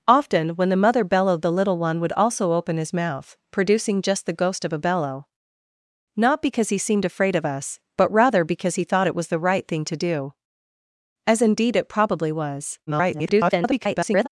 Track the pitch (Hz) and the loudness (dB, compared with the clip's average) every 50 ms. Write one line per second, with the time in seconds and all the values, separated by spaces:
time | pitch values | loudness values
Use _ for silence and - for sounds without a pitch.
0 | _ - 247 285 285 - - 170 160 165 170 175 180 185 185 185 202 220 240 254 | _ 6 4 4 4 2 0 0 0 0 -2 0 0 2 2 4 4 4 4 2
1 | 214 170 196 185 190 196 180 160 160 170 170 185 196 202 185 170 170 165 160 170 | 0 2 2 2 2 2 0 0 0 0 0 2 0 0 0 0 0 -2 -2 -2
2 | 170 165 - - 202 233 - - 208 175 165 170 170 - 165 160 160 - - 180 | -2 -2 0 0 0 0 0 -2 0 0 0 0 -2 -2 -4 -4 -4 -4 -4 -4
3 | 170 170 143 135 - - - _ _ _ - 202 190 190 208 220 - - 202 196 | -4 -4 -6 -8 -10 -16 -20 _ _ _ -4 -2 2 2 2 2 2 -2 -2 -2
4 | 180 196 196 - - - 170 - 180 180 190 - - 160 165 151 147 175 185 180 | 0 -2 -2 -2 -4 -8 -4 -2 -2 -2 -2 -4 -6 -6 -4 -2 -2 -2 0 0
5 | 147 139 135 139 147 _ _ _ _ _ _ _ _ _ _ _ _ _ _ _ | -2 -4 -6 -10 -14 _ _ _ _ _ _ _ _ _ _ _ _ _ _ _
6 | _ _ _ 208 220 254 302 302 - 285 - - 214 - 208 190 - - 214 202 | _ _ _ 2 2 2 2 2 -2 -2 0 0 0 0 -2 -4 0 0 0 0
7 | 185 175 - - 196 196 185 165 147 151 139 139 - - - _ _ _ _ - | 0 -2 -2 0 -2 0 0 0 -2 -2 -6 -6 -8 -10 -14 _ _ _ _ 0
8 | 190 - 196 220 233 269 226 185 165 156 175 - - 180 - 190 175 - 202 185 | 0 2 4 4 4 4 4 2 0 0 -4 -4 -2 -4 -2 -2 -2 0 0 0
9 | 190 170 - 170 165 - 175 160 165 180 190 185 - - 175 156 156 - 165 147 | 0 0 -2 -4 -4 -4 -4 -2 0 0 0 0 -2 -4 -6 -4 -4 -6 -6 -4
10 | 180 175 165 147 135 143 _ _ _ _ _ _ _ _ _ _ _ _ _ _ | -4 -4 -2 -4 -6 -8 _ _ _ _ _ _ _ _ _ _ _ _ _ _
11 | _ _ _ _ _ - 226 220 240 220 214 - 226 240 220 190 - _ - 208 | _ _ _ _ _ 0 2 4 4 2 2 2 0 0 0 -2 -2 _ -2 -2
12 | 214 214 202 156 165 156 156 160 151 147 139 139 143 - - _ _ 151 151 151 | 0 0 0 -2 -2 -4 -4 -4 -6 -6 -6 -8 -10 -12 -14 _ _ -4 -2 0
13 | 180 185 151 151 156 165 202 208 175 185 190 175 170 - 269 226 - 208 - - | 0 0 -2 -4 -2 2 2 2 4 2 2 2 0 0 -2 -2 -2 -2 -2 -2
14 | 170 - 208 185 226 269 _ | -2 2 2 0 0 0 _